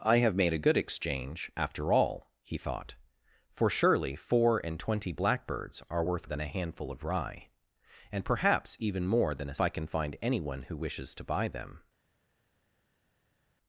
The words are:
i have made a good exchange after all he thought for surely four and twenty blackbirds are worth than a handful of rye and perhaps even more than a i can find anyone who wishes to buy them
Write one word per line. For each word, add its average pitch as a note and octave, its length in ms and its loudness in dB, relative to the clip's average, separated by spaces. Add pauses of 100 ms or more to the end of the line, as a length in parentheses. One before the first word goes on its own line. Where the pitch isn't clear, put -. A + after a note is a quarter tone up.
i A2+ 140 6
have A#2 180 6
made F2 180 4
a D#2 120 0
good D3+ 120 4
exchange C#2+ 760 -4
after D#2 380 0
all D#2 380 0 (100)
he - 160 -8
thought - 380 -6 (560)
for A2 180 2
surely F2+ 460 2
four A#2 480 2
and E2 160 -4
twenty G#2 320 -2
blackbirds D#2 800 -2
are E2+ 120 2
worth F2 280 0
than D2 140 -4
a D2 160 -4
handful E2 340 -4
of C#2 140 -8
rye D#2+ 460 -4 (640)
and G2+ 120 -4
perhaps C3 540 2
even F#2 300 0
more G2 260 2
than C#2+ 140 -6
a C#2 120 -6
i F2+ 80 4
can D#2+ 180 -2
find D#2 360 -2
anyone D2+ 400 -2
who D2+ 160 -8
wishes C#2+ 380 -6
to C#2 80 -12
buy E2+ 240 -2
them A1+ 360 -10 (1800)